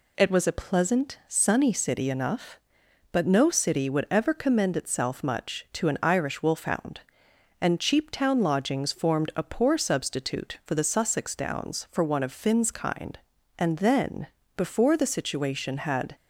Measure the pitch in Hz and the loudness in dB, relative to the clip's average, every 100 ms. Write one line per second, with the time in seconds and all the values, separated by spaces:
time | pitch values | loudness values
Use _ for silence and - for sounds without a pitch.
0 | _ - 190 185 175 - - 180 180 240 | _ 0 4 4 2 -4 -2 0 2 0
1 | 269 - _ - - 233 285 - - 120 | -2 -10 _ 0 2 4 2 0 -2 -2
2 | 131 131 131 220 - - _ _ _ _ | -2 -2 -2 -4 -8 -20 _ _ _ _
3 | _ 175 170 196 311 - - 147 135 139 | _ 0 4 6 6 2 0 0 0 -2
4 | - 208 262 311 277 233 190 160 - - | 2 2 2 0 2 2 2 -2 -4 -2
5 | 123 135 143 117 - - - - 165 139 | -2 -2 -2 -4 -6 -12 -12 -2 0 2
6 | 160 185 147 - 156 160 - - - - | 2 2 0 -2 -2 0 -4 -6 -8 -16
7 | _ _ _ _ _ _ 175 170 - 285 | _ _ _ _ _ _ 0 2 2 0
8 | 302 - 269 262 175 139 135 135 143 - | 0 -2 0 2 2 0 -2 -4 -4 -2
9 | 165 156 156 - - - 247 311 - 139 | 0 2 0 -4 -8 0 2 2 2 0
10 | - 135 - - - - - 156 151 214 | 0 -6 -6 -6 -8 -16 -4 -2 0 0
11 | 226 - - - 139 - - - - - | 0 -2 -4 -6 -6 -6 -6 -10 -6 -2
12 | 160 147 131 - 214 226 226 - - - | 0 0 -2 -2 2 2 0 -4 -8 -6
13 | - - _ _ _ - 170 156 202 269 | -10 -14 _ _ _ -2 0 2 2 2
14 | - - - _ _ - 180 - 254 320 | 0 -6 -12 _ _ -6 -4 2 4 4
15 | 262 - - 143 139 135 - 139 156 131 | 0 -2 -4 -4 -4 -4 -6 -6 -2 -4
16 | - - | -4 -10